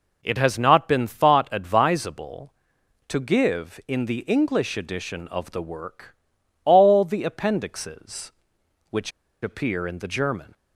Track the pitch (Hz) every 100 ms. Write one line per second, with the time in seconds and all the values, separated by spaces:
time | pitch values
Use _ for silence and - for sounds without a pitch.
0 | _ _ - 120 131 113 127 156 - 139
1 | 117 - 151 143 - 107 90 107 143 175
2 | 87 76 73 - 139 _ _ _ _ _
3 | - 143 123 226 233 85 85 - - 127
4 | 120 120 - 254 302 254 123 110 82 90
5 | - 90 85 90 85 92 82 82 87 -
6 | - _ _ _ _ _ - 185 202 202
7 | 180 196 156 - 208 202 98 - - 80
8 | - - - _ _ _ _ _ _ 107
9 | - _ _ _ 104 - 131 92 87 87
10 | 92 117 143 107 - _ _